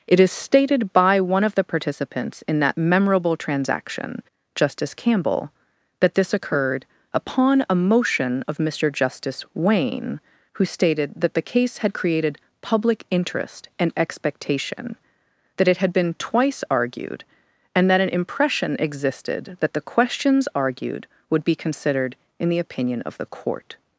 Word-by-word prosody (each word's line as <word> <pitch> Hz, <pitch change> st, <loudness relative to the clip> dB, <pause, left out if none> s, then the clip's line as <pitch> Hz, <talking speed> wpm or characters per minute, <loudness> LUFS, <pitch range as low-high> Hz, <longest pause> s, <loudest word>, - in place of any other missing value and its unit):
It 180 Hz, -, +6 dB
is 185 Hz, -1 st, +8 dB
stated 275 Hz, -5 st, +3 dB
by 190 Hz, +2 st, +6 dB
one 190 Hz, +2 st, +2 dB
of 215 Hz, -1 st, 0 dB
the 195 Hz, -, +3 dB
participants 145 Hz, -7 st, -5 dB
in 155 Hz, -1 st, +1 dB
that 140 Hz, +1 st, +2 dB
memorable 180 Hz, 0 st, +3 dB
transaction 140 Hz, -4 st, -4 dB, 0.3 s
(Justice -, -, -1 dB
Campbell) 205 Hz, -10 st, 0 dB, 0.5 s
that 180 Hz, -1 st, +4 dB
this 195 Hz, 0 st, +2 dB
occurred 135 Hz, -9 st, -1 dB, 0.3 s
"upon 270 Hz, +1 st, +3 dB
a 185 Hz, -, +3 dB
motion 180 Hz, -, +2 dB
of 150 Hz, +1 st, -6 dB
Mister 155 Hz, -1 st, 0 dB
Justice 135 Hz, 0 st, -3 dB
Wayne, 240 Hz, +7 st, 0 dB, 0.3 s
who 195 Hz, -, +1 dB
stated 155 Hz, -5 st, 0 dB
that 170 Hz, -1 st, 0 dB
the 165 Hz, -, +1 dB
case 245 Hz, +6 st, 0 dB
had 210 Hz, -3 st, 0 dB
created 160 Hz, -4 st, 0 dB, 0.2 s
public 225 Hz, 0 st, 0 dB
interest 180 Hz, -1 st, -3 dB
and 170 Hz, -2 st, +1 dB
expectation, 155 Hz, -, -3 dB, 0.6 s
that 190 Hz, -, +3 dB
it 180 Hz, -1 st, +5 dB
had 190 Hz, -1 st, +1 dB
been 175 Hz, -2 st, +1 dB
twice 255 Hz, +9 st, 0 dB
argued, -, -, -2 dB, 0.5 s
and 185 Hz, +1 st, +5 dB
that 185 Hz, 0 st, +6 dB
an 190 Hz, -, +2 dB
impression 180 Hz, -, 0 dB
existed 145 Hz, +5 st, -4 dB
that 155 Hz, -, 0 dB
the 150 Hz, -, -2 dB
questions 270 Hz, -, +2 dB
argued 135 Hz, -1 st, -3 dB, 0.2 s
would 155 Hz, -1 st, +1 dB
be 165 Hz, 0 st, +2 dB
considered 140 Hz, -5 st, -2 dB, 0.2 s
in 170 Hz, -, -1 dB
the 170 Hz, 0 st, +1 dB
opinion 125 Hz, -7 st, -3 dB
of -, -, -10 dB
the -, -, -6 dB
court." -, -, -8 dB
175 Hz, 150 wpm, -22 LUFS, 150-200 Hz, 0.6 s, is